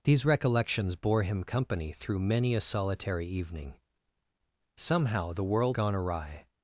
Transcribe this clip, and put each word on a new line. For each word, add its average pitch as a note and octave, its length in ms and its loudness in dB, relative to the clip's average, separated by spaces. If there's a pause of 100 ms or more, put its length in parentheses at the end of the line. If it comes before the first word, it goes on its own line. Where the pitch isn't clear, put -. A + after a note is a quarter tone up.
These C#3+ 220 4
recollections A#2 680 2
bore G#2+ 260 2
him F#2+ 220 -2
company F2+ 480 -2
through - 280 -4
many A#2 360 2
a G#2+ 60 0
solitary G2 680 -2
evening. E2 480 -6 (1000)
Somehow A2 560 0
the F#2 120 -2
world A#2 340 2
gone G#2+ 220 0
awry. E2 500 -4 (200)